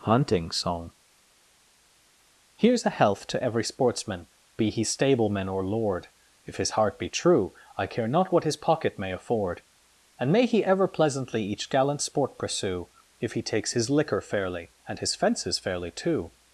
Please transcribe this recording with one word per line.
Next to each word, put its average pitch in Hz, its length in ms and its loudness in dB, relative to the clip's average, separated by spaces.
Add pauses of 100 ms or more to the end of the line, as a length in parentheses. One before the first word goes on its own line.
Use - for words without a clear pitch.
Hunting 107 440 2
Song 85 440 -4 (1600)
Here's 240 320 4
a - 20 2
health 107 380 2
to - 160 -2
every 113 200 0
sportsman, 107 640 -2 (320)
be 110 140 2
he 113 120 -2
stableman 107 640 2
or 95 160 -2
lord, 101 440 -2 (360)
If - 140 -12
his 98 140 -2
heart 107 260 0
be 113 100 -6
true, 117 460 2 (240)
I 101 80 0
care 113 220 -4
not 175 240 0
what 170 120 2
his 151 140 -2
pocket - 400 0
may 95 140 -6
afford; 92 500 -4 (580)
And 127 120 0
may 233 160 4
he 220 180 2
ever 190 220 4
pleasantly 135 560 0
each 101 260 -6
gallant 143 320 0
sport - 380 -4
pursue, 92 480 -4 (320)
If 117 140 -4
he 117 100 -4
takes - 300 -4
his 117 180 0
liquor 143 300 0
fairly, 92 500 -4 (160)
and 104 120 -8
his - 160 -4
fences - 440 0
fairly, 87 320 -4
too. 110 420 -4 (220)